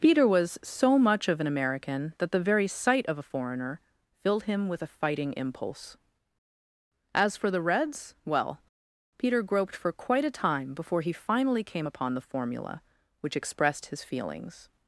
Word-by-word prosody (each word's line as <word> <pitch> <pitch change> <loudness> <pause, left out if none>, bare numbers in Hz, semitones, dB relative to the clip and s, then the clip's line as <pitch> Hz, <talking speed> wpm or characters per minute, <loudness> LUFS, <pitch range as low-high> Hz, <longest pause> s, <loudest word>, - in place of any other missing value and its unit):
Peter 315 -5 +8
was 180 -4 +3
so 265 +1 +4
much 215 -6 +5
of 175 -3 +2
an 155 - 0
American 140 +2 -2
that 175 -1 -2
the 190 - +3
very 205 +2 +4
sight 250 +6 +2
of 160 -2 -2
a - - -9
foreigner 125 +2 -5 0.4
filled 205 +3 +2
him 200 -2 0
with 175 -2 -4
a 160 - -5
fighting 150 -1 -2
impulse. 130 -1 -7 1.2
As 205 +2 +4
for 210 - 0
the 185 -2 +1
Reds 290 - 0
well, - - -1 0.6
Peter 245 -2 +2
groped 200 -1 0
for 175 - -2
quite 255 - +1
a 305 - 0
time 135 - -1
before 165 +4 -2
he 170 +1 -2
finally 230 +5 +1
came 170 -6 -5
upon 130 -3 -3
the 130 - -4
formula 125 -2 -6 0.4
which - - -5
expressed 145 -1 0
his - - -9
feelings. - - -8
175 Hz, 170 wpm, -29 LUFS, 145-215 Hz, 1.2 s, Peter